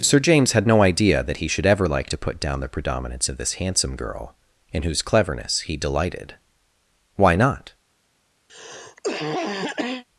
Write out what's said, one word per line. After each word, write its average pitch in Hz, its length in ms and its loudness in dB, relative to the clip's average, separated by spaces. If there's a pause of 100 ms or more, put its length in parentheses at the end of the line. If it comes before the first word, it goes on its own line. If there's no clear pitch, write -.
Sir - 180 2
James 143 340 4
had 107 120 4
no 110 160 6
idea 92 420 4
that 73 140 -6
he 80 100 -4
should 80 180 -2
ever 98 220 4
like 69 220 -2
to - 100 -2
put - 220 -6
down 69 220 -4
the 65 80 -6
predominance 64 580 -6
of 64 100 -6
this 60 180 -6
handsome 92 400 -2
girl, - 400 -10 (360)
in 76 120 -2
whose 78 180 -2
cleverness 73 600 0
he 78 160 -6
delighted. 71 580 -4 (800)
Why 92 200 6
not? 110 380 0 (2500)